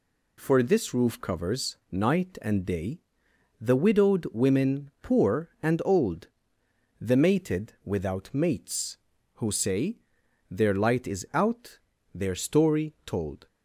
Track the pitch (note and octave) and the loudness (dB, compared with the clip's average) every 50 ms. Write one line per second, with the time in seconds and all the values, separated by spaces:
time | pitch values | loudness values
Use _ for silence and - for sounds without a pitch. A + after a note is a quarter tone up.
0 | _ _ _ _ _ _ _ - - - C3+ B2+ B2 B2 G3 A3+ - - - B2 | _ _ _ _ _ _ _ -16 0 2 4 4 4 4 2 0 0 -2 0 0
1 | B2 A#2 - - - - F#2 E2+ E2+ F2 A#2+ C#3 - - - _ _ _ F2 F#2+ | 0 0 0 -4 -6 -6 -6 -4 -2 -4 -4 -4 -6 -8 -10 _ _ _ -4 -2
2 | G#2 A#2 D3+ F3+ F3+ F#3 - - - G#2+ G#2+ G2 F2+ - F2+ E2 D#2+ G#2+ D#3 - | 0 2 0 0 -2 -4 -10 -8 -4 -2 -2 -2 -2 -2 -4 -4 -4 -8 -8 -10
3 | _ _ _ _ _ _ _ _ _ _ _ _ A2+ G#2+ B2+ C3 D#3 G#3+ A3 G#3 | _ _ _ _ _ _ _ _ _ _ _ _ 0 2 2 4 4 2 4 4
4 | G3+ G3 G3 F#3 - - - A2 B2+ C3+ C3+ C3+ C3+ C3+ C3+ C#3+ C#3+ C#3 _ _ | 4 4 2 0 -2 -6 -2 2 2 4 4 4 2 0 -2 -4 -8 -14 _ _
5 | - - B3+ A#3+ D3+ G2 G#2+ D3 E3 _ _ _ - D#3 E3 E3 - - G3 F3+ | -4 0 2 2 4 2 2 -2 -4 _ _ _ 0 0 0 0 2 2 2 2
6 | C3 F#2+ E2 E2 - _ _ _ _ _ _ _ _ _ _ _ _ _ _ _ | 2 0 -4 -6 -12 _ _ _ _ _ _ _ _ _ _ _ _ _ _ _
7 | A2 G#2+ B2+ C3 D3+ F#3 G3+ F#3 F#3+ - G2 F2+ A2 - _ _ _ - G2+ G2+ | -2 2 2 4 4 4 2 0 -2 -4 -4 -4 -4 -8 _ _ _ -4 -4 -2
8 | F2+ F#2+ F#2 F#2+ - - - C3+ D#3+ F3+ B2+ - _ - - - - - - _ | -2 -2 -4 -6 -8 -6 -4 -2 0 0 -2 -4 _ -8 -8 -8 -8 -8 -12 _
9 | _ _ _ _ _ _ _ - A#2+ G#2+ G2 - - G#2 F#2 G2 C3+ G3+ A#3 _ | _ _ _ _ _ _ _ -4 -4 -4 -2 -2 -2 -2 -2 -2 -2 -4 -6 _
10 | _ _ _ _ _ _ _ _ _ _ F#2+ F#2+ A2 G#2 G2 G2 G#2 A2+ B2 B2 | _ _ _ _ _ _ _ _ _ _ -2 0 2 2 2 2 2 2 0 0
11 | - - G2 F2+ - - - D3+ G3 A3 A#3 _ - - - _ _ _ _ _ | -2 -6 -6 -6 -8 -4 -2 0 0 0 -2 _ -12 -20 -20 _ _ _ _ _
12 | _ _ _ F2 G2 F#2+ F2+ - - - - D3 D#3+ D#3 D3+ D#3 D#3 D3+ _ _ | _ _ _ -6 -4 -4 -4 -4 -8 0 2 4 4 4 2 0 -4 -6 _ _
13 | _ - - F#2 D#2+ D2+ C#2 - - _ _ _ | _ -8 -6 -6 -6 -6 -10 -14 -20 _ _ _